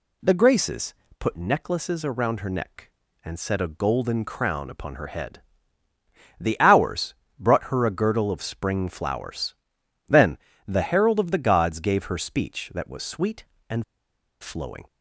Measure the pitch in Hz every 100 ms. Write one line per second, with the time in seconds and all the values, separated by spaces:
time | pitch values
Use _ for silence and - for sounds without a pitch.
0 | _ _ - 180 240 247 - - - _
1 | _ _ - 82 87 147 - 175 - 170
2 | 151 120 117 113 104 92 - - - _
3 | _ _ 90 85 - 101 87 78 101 123
4 | 120 117 107 - 117 76 67 - 76 67
5 | 73 85 65 - _ _ _ _ _ _
6 | _ _ - _ 98 - 170 190 82 -
7 | - - _ _ 104 131 - 131 117 95
8 | 110 110 104 87 - - 98 95 92 -
9 | 76 62 50 - - _ _ _ _ _
10 | _ 151 98 69 _ _ - 95 - 180
11 | 220 214 175 180 113 90 85 82 92 98
12 | - 87 - 143 90 - - 87 - 65
13 | - - 196 220 _ _ _ 117 - _
14 | _ _ _ _ - 82 65 - - _